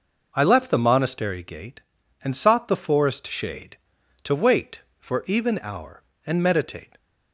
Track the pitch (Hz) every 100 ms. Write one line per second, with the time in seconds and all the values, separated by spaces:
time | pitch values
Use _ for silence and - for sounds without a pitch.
0 | _ _ _ - 151 254 - 131 120 131
1 | 131 - 104 90 87 78 107 - _ _
2 | _ _ 135 127 214 233 - 196 - 147
3 | 143 - - - 98 73 - - _ _
4 | _ _ - 143 226 208 - - _ _
5 | - 127 - 214 233 208 104 95 76 -
6 | _ _ - 170 175 170 - 85 - _
7 | _ _ _